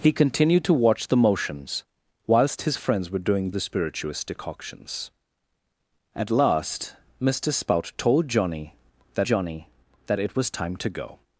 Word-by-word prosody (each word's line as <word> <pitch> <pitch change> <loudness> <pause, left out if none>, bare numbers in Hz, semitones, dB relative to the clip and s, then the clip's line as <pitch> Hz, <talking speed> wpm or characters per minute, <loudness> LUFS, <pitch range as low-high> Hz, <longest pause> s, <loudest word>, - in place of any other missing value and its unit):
He 155 - +7
continued 155 +4 +4
to 180 - +4
watch 115 -6 +3
the 125 -1 +5
motions, 85 - 0 0.4
whilst 115 +5 +3
his 155 -3 +1
friends 95 -7 -2
were 95 -1 -3
doing 95 -2 +1
the 100 - -3
spirituous 75 -5 -3
decoctions. - - -9 1.0
At - - -4
last 80 - +1 0.2
Mister 135 +3 0
Spout 85 - 0
told 145 +5 +3
Johnny 85 -10 -2 0.4
that 100 - +1
Johnny 85 - -2 0.4
that 105 - 0
it 100 +1 -3
was 130 -3 0
time 90 -1 -5
to - - -3
go. - - -10
110 Hz, 145 wpm, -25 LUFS, 90-135 Hz, 1.0 s, He